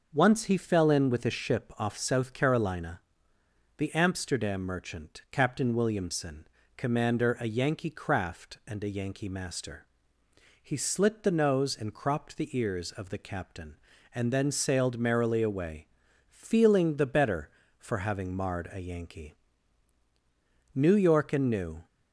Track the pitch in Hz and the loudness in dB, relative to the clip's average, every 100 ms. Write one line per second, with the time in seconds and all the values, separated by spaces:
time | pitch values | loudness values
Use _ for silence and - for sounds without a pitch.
0 | _ 143 190 220 - 190 - 175 156 147 | _ 4 6 6 2 0 4 4 6 6
1 | 135 120 120 - - 117 - - 107 - | 4 2 -2 -4 -2 -2 -2 -6 -6 -4
2 | - 131 127 - 139 123 101 90 82 85 | -2 -2 -2 0 2 2 0 -4 -8 -12
3 | _ _ _ _ _ _ _ _ 147 160 | _ _ _ _ _ _ _ _ -2 2
4 | 180 180 - 131 110 95 92 90 - 82 | 0 0 -4 -2 -2 -4 -4 -8 -8 -14
5 | 76 - _ - 127 - 127 117 117 104 | -14 -20 _ 0 0 0 -2 0 0 -2
6 | 90 - 85 76 - _ _ - 123 120 | -4 -8 -10 -14 -20 _ _ -8 -2 0
7 | 120 120 120 120 120 110 135 156 165 - | 2 2 0 0 -4 -2 -2 -2 -8 -8
8 | - 135 90 - - - - 104 104 101 | -2 0 -2 -8 -20 -20 -12 -8 -6 -6
9 | 98 95 101 95 92 - - - _ _ | -8 -8 -8 -8 -8 -10 -12 -16 _ _
10 | _ _ _ _ _ _ - 143 - - | _ _ _ _ _ _ -8 -6 -4 2
11 | 208 214 202 165 147 131 139 - 107 - | 0 2 -2 2 2 2 0 -4 -8 -4
12 | 143 151 - - 151 127 110 90 87 - | -4 -4 -6 -8 -4 -2 -2 -4 -8 -12
13 | 95 101 - 98 87 - 76 73 _ - | -10 -12 -8 -10 -10 -14 -16 -18 _ -20
14 | _ 123 120 135 143 139 - 131 127 120 | _ -4 0 0 0 -2 0 2 0 0
15 | 117 117 117 113 110 98 85 76 - _ | 0 2 2 2 0 -2 -6 -10 -18 _
16 | _ _ _ _ - 226 220 202 165 143 | _ _ _ _ 0 4 6 6 2 0
17 | 139 147 131 85 76 _ _ _ - 110 | 0 2 2 0 -6 _ _ _ -8 -4
18 | 101 98 92 92 95 87 87 98 90 87 | -4 -4 -4 -4 -4 -4 -6 -10 -10 -10
19 | 85 - 73 _ _ _ _ _ _ _ | -12 -14 -18 _ _ _ _ _ _ _
20 | _ _ _ _ _ _ _ 135 151 208 | _ _ _ _ _ _ _ 2 4 6
21 | 180 156 - 143 131 107 87 80 - _ | 6 4 4 0 2 0 -2 -8 -16 _
22 | _ | _